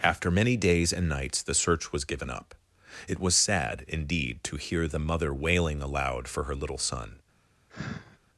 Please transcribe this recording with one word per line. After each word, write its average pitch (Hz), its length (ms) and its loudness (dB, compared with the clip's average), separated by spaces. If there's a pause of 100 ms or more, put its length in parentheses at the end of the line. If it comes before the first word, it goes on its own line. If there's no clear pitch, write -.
After 85 280 2
many 117 260 4
days 87 340 4
and 90 160 0
nights 69 360 -2
the 71 100 -4
search - 380 2
was 73 140 -4
given 69 240 -6
up. 55 260 -12 (520)
It - 120 -4
was 90 160 2
sad, 80 520 2
indeed, 76 580 -2
to - 100 -6
hear 82 320 0
the 76 120 -2
mother 78 320 0
wailing 78 500 2
aloud 67 460 -2
for 73 180 -2
her 73 100 -4
little 67 240 -6
son. 55 420 -6 (1160)